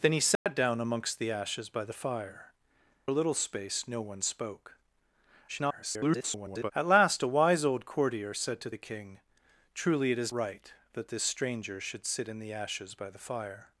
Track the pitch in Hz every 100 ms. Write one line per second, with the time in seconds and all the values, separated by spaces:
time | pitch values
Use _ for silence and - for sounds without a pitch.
0 | 156 156 - - - 139 127 117 117 117
1 | - - 113 107 98 - 110 120 107 -
2 | 139 120 98 98 - _ _ _ _ _
3 | - 139 165 139 - 107 98 - - 120
4 | 107 98 92 - 113 98 - - _ _
5 | _ _ _ - - - 143 - - 107
6 | 143 170 - 208 196 - 104 147 165 196
7 | 185 - 131 139 165 175 147 127 - -
8 | 135 113 101 104 - 117 117 107 - 110
9 | 101 95 _ _ _ _ _ - 175 151
10 | 131 120 117 120 107 95 - - _ -
11 | 113 113 - - 131 117 104 95 - 110
12 | - - 110 110 110 107 104 - 95 -
13 | 98 95 - 123 104 101 - _